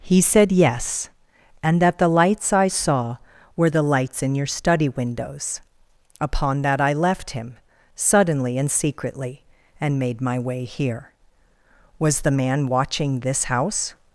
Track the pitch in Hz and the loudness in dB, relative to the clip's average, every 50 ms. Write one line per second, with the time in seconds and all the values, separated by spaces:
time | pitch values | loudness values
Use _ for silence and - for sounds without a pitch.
0 | - - 185 185 175 - - 220 208 190 190 180 175 127 117 120 - - - - | 2 4 4 4 4 4 4 4 4 6 4 4 4 4 2 -2 -6 -8 -8 -8
1 | - - _ _ _ _ _ _ _ _ - - - 160 170 170 175 175 170 - | -10 -12 _ _ _ _ _ _ _ _ -16 -4 0 0 2 4 4 2 4 2
2 | 185 170 165 170 170 185 214 - - - 214 190 196 190 - - - 175 143 127 | 0 2 4 4 4 4 2 -2 -2 0 2 2 2 2 0 -2 0 0 0 0
3 | 120 117 120 - - - - - - _ _ - 165 160 147 160 147 147 143 131 | 0 -4 -8 -10 -14 -20 -20 -20 -20 _ _ 0 0 2 2 2 2 2 2 0
4 | 131 127 - - 139 135 139 139 139 139 - - - 175 170 156 156 135 - - | 0 -2 -4 -4 -2 -2 0 -2 -2 -4 -6 -2 2 2 2 4 2 0 0 -2
5 | 123 120 120 117 123 139 139 143 - - - - - _ _ _ _ _ _ _ | -4 -4 -4 -6 -8 -8 -10 -10 -10 -10 -10 -12 -14 _ _ _ _ _ _ _
6 | _ _ _ - 151 147 - - 151 139 135 143 139 139 139 139 143 139 147 147 | _ _ _ -8 -6 -2 0 0 0 0 0 0 0 0 2 2 2 0 2 2
7 | 170 180 190 - - - - 120 113 120 120 - _ _ _ _ _ _ _ - | 0 0 0 -2 -6 -10 -10 -10 -10 -10 -16 -20 _ _ _ _ _ _ _ -4
8 | - - - 202 196 170 156 139 127 123 123 131 139 143 - - - 151 135 - | 0 4 4 4 4 4 2 0 0 -2 0 -2 -2 -2 -2 0 -2 -2 -2 -4
9 | - 123 - 135 131 123 135 - _ _ _ _ _ _ _ - 151 147 143 139 | -8 -8 -8 -8 -10 -10 -12 -14 _ _ _ _ _ _ _ -4 -2 -2 0 0
10 | 131 123 120 113 127 123 123 127 120 127 127 127 127 117 - - 143 127 113 120 | 0 -2 -2 -2 -4 -2 -2 -2 -4 -4 -6 -6 -8 -10 -6 -4 -2 -2 -2 -6
11 | 135 - _ _ _ _ _ _ _ _ _ _ _ _ _ _ _ _ _ _ | -10 -18 _ _ _ _ _ _ _ _ _ _ _ _ _ _ _ _ _ _
12 | 156 156 143 - - 151 139 135 131 127 131 143 143 127 127 127 139 - - - | 0 0 0 0 0 0 0 2 0 0 0 0 0 0 0 0 0 -2 -4 -4
13 | 151 139 135 123 123 127 135 - - - 127 120 143 202 - - - - - _ | -2 -2 -2 -2 -2 -4 -4 -4 -2 -2 -2 -2 -2 -2 -4 -6 -8 -8 -12 _
14 | _ _ | _ _